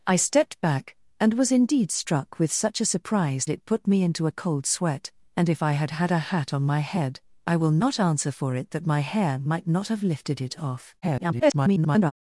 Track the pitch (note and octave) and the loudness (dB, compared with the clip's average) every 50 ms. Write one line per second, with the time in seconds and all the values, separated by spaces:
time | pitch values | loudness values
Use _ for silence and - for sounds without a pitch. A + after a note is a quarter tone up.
0 | _ - F#3 E3+ - - - C#4+ D#4 _ - _ - E3 C#3 C3+ - - - _ | _ 2 2 2 2 2 2 2 2 _ -4 _ 0 0 0 0 -4 -8 -20 _
1 | - - _ _ - A3+ A3 A#3+ C4+ A#3+ C4 B3 B3 A3+ D4+ C4+ G#3+ D#3 - - | -20 -20 _ _ 2 2 4 2 2 2 4 4 4 4 2 0 0 0 -2 -6
2 | - - E3+ C#3 C3 _ - - E3 D#3 - - - G#3+ - - A3+ - - F3+ | -2 -2 -2 -2 -2 _ -2 -2 -2 0 0 -2 -2 -2 -2 -2 -2 -2 -2 -4
3 | _ - A3 G3+ E3+ C#3+ C3+ C3+ - - F3+ F3+ _ - A3 A3 _ G3 G3 G3 | _ -2 0 0 0 0 -2 -2 -2 -4 -4 -6 _ -4 -4 -2 _ 2 2 4
4 | F#3 E3+ D#3+ - D#3+ D#3 - - - F3+ D3+ C#3 C#3 - - - F3+ E3 C#3 C#3 | 2 0 0 0 -2 -2 -2 -2 -2 -2 -2 -2 -2 -4 -4 -2 -2 -2 -2 -4
5 | - - _ - - - _ - F3+ E3 E3 - D#3+ D3+ D3 C#3+ D#3 C#3 D#3 D#3 | -8 -16 _ -20 -20 -8 _ 0 2 2 2 0 0 0 0 0 -2 -4 -2 -2
6 | F3 F3 F3+ E3 D3 - F#3+ E3+ C3+ - D3 C#3 C#3 C#3+ C#3+ D3+ D3 - - F#3+ | 0 0 0 0 0 -2 -2 -2 -2 -2 -2 0 0 0 0 0 -2 -2 -2 -2
7 | D3 C3 C3+ - _ - - - _ E3+ E3+ E3 D#3+ D#3 D#3 D#3 A3 C#4 - - | -2 -2 -6 -10 _ -20 -20 -10 _ -2 0 2 2 4 4 4 2 0 0 2
8 | G3 E3+ D#3 C#3+ - D3 C3+ - C#3+ C3 B2+ B2+ - _ - D#3 E3+ D#3+ D3 D3 | 0 2 0 0 -2 -4 -4 -4 -4 -2 -2 -4 -6 _ -8 -4 -2 0 0 0
9 | C#3+ C#3+ - A3 G3+ D3+ C3+ C3 C#3 D3+ D#3+ E3 - E3 D#3+ F#3 G3+ - A3+ G#3 | -2 -2 -2 0 0 0 -2 -2 -2 -2 -4 -2 -2 0 0 0 0 -2 -4 -2
10 | G#3 F#3 D#3 - - - C#3+ - B2+ B2+ - - D#3 C3+ B2+ B2+ - - _ _ | -2 -2 -2 -2 -4 -6 -4 -4 -6 -8 -8 -6 -6 -6 -6 -8 -12 -20 _ _
11 | - F3 C#3+ B2 F3+ F3 D#3+ A#2+ D#4 D4 - D3 C3+ G3+ G3 F3 D#3+ D3+ C#3+ G#3+ | -4 -2 -2 0 -2 -2 -2 2 2 2 4 4 2 2 2 2 2 2 2 2
12 | G3 D3 - _ | 2 2 0 _